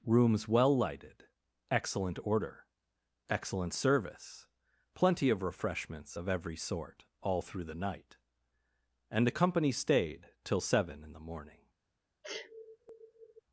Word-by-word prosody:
Rooms 115 -2 +5
well 125 +6 +6
lighted, 115 - -3 0.4
excellent 90 -3 0
order, 110 +1 -1 0.6
excellent 90 -3 -2
service, 135 -6 0 0.5
plenty 180 -7 +4
of 105 -5 +1
refreshments 90 - -5
of 85 +3 -7
every 85 -3 -2
sort 80 0 -7
all 95 -3 -1
through 95 -3 -8
the 80 -1 -10
night; 90 0 -7 0.9
and 110 +3 +3
the 120 - +3
company 170 -5 +3
stayed - - +1
till - - 0
seven 75 - +1
in 75 0 -17
the 80 - -18
morning. 80 -1 -13
100 Hz, 115 wpm, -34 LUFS, 85-120 Hz, 0.9 s, well